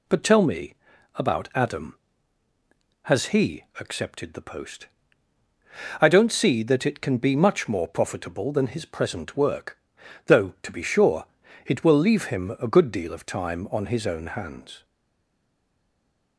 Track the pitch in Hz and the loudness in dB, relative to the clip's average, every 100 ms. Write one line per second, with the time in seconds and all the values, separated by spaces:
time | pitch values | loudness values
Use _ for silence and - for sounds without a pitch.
0 | _ 190 - 214 165 82 - _ _ _ | _ -2 4 4 4 0 -8 _ _ _
1 | _ - 127 80 - 135 123 82 76 - | _ -4 -2 -2 -4 -2 -2 -2 -10 -18
2 | _ _ _ _ _ _ _ _ _ _ | _ _ _ _ _ _ _ _ _ _
3 | - 135 - 214 135 76 _ - - - | 0 0 2 2 2 -2 _ -16 -12 -8
4 | 92 - 85 85 - 78 69 - - _ | -8 -10 -14 -14 -12 -12 -12 -16 -20 _
5 | _ _ _ _ _ _ _ - - - | _ _ _ _ _ _ _ -16 -14 2
6 | 156 180 226 - 214 117 110 131 147 - | 6 6 6 2 2 2 0 0 0 -4
7 | - 123 139 135 196 - - 101 82 - | -2 0 0 4 2 2 -4 -4 -2 -2
8 | 107 - 95 87 117 147 131 160 - - | -4 -4 -12 -8 -4 -2 -2 -6 -14 -6
9 | 127 92 78 - 139 71 - - _ _ | -6 -6 -8 -2 -2 -2 -10 -18 _ _
10 | - - - 139 95 - - 90 - - | -20 -20 6 6 6 -8 -14 -10 -4 2
11 | - 78 - _ _ - - 127 165 147 | 2 2 -10 _ _ -20 -6 0 4 4
12 | 185 220 - 98 92 113 120 180 143 95 | 4 0 -2 -6 -6 -6 4 4 4 -6
13 | 82 80 - 107 87 85 104 113 95 117 | -8 -10 -8 -6 -4 -6 -4 -6 -4 -4
14 | 107 82 82 - 85 65 - - _ _ | -4 -6 -6 -10 -10 -14 -18 -20 _ _
15 | _ _ _ _ _ _ _ _ _ _ | _ _ _ _ _ _ _ _ _ _
16 | _ _ _ | _ _ _